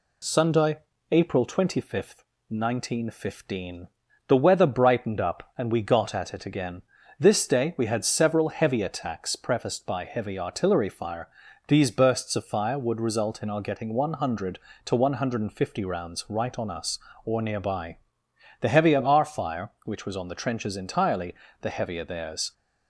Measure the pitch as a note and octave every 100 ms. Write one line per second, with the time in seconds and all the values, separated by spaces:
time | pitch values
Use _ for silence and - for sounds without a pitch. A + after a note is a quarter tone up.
0 | _ _ - - E3 D#3+ D3+ D3+ _ _
1 | _ D#3+ E3+ C3 A#2 - F#3+ C3 - G2
2 | - - _ _ _ A2 A#2 B2 - A#2+
3 | A2+ - G2+ - - F#2+ F2+ F2 F2+ _
4 | _ _ - C3+ D#3 F#3 E3+ A#2+ B2+ B2
5 | A#2 G2+ F2+ - - - A#2+ A#2 G#2 A#2
6 | G2+ G2+ F2+ - G2+ G2+ F2+ F2+ _ _
7 | _ - E3 G#3 - B2+ D3+ - G#2+ A2+
8 | - - D#3+ D#3+ D#3 - D#3 B2 F#2 -
9 | E2+ E2 - - - A#2+ G#2 - - F#2
10 | F2 A#2+ G#2 F#2+ F2 - F#3 F#3 G2 -
11 | E2+ E2+ - _ - - - D3 C3+ -
12 | C3 A#2+ - A2+ - A2 G#2+ C#3+ A#2 A2
13 | A2+ A2 G#2+ - A2 G#2 G2+ G2+ A2+ A2
14 | D3+ D#3 C#3 G#2+ F#2 F2 - - - B2
15 | C3+ B2 C3 A#2+ G#2 - C#3 - F#2+ E2+
16 | E2+ E2+ - G#2+ B2 - G#2+ D#2+ - -
17 | - - - A2+ A2 G#2 G2+ F#2+ E2+ -
18 | _ _ _ _ - _ B2 D3 D#3+ C#3
19 | C3 D3 D3 - F2 E2 A2 _ - G#2
20 | - F#2+ F2+ F2+ B2+ A2+ G#2+ F#2+ F#2 -
21 | F#3 G2+ F2 - - _ A2 - F#2 E2+
22 | D#2+ F2 D#2+ D#2+ - _ _ _